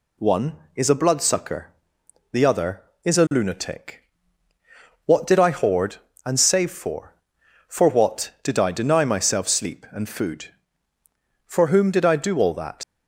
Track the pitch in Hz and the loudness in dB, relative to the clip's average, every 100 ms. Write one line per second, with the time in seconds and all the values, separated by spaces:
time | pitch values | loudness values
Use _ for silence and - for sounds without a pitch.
0 | _ _ 107 92 143 - _ - 131 143 | _ _ 0 0 -2 -8 _ -4 0 2
1 | 170 151 - 123 - - - _ _ _ | 2 0 -2 -4 -6 -12 -12 _ _ _
2 | _ _ _ 123 139 104 85 98 _ _ | _ _ _ 0 2 2 -4 -6 _ _
3 | 170 175 165 135 98 87 - - - - | -2 2 2 2 -2 -4 -10 -12 -16 -20
4 | _ _ _ _ _ _ _ - - _ | _ _ _ _ _ _ _ -20 -20 _
5 | - 165 - 185 180 147 113 92 101 - | 0 0 4 4 4 2 0 0 -2 -6
6 | _ _ 127 131 - 185 175 - - 76 | _ _ -6 0 2 2 -2 -6 -10 -10
7 | - _ _ _ _ _ _ - 170 120 | -14 _ _ _ _ _ _ 2 4 4
8 | 107 - - _ - 113 92 90 123 160 | 2 0 -12 _ -2 0 0 0 0 2
9 | 139 98 - 101 - - 95 - - 104 | 2 0 0 -2 -2 -4 -4 -10 -16 -10
10 | 107 - 95 76 - _ _ _ _ _ | -10 -4 -6 -6 -16 _ _ _ _ _
11 | _ _ _ _ _ - 160 190 196 185 | _ _ _ _ _ 0 4 4 2 2
12 | 170 156 202 170 92 80 78 - - _ | 2 0 -2 0 0 0 -10 -14 -18 _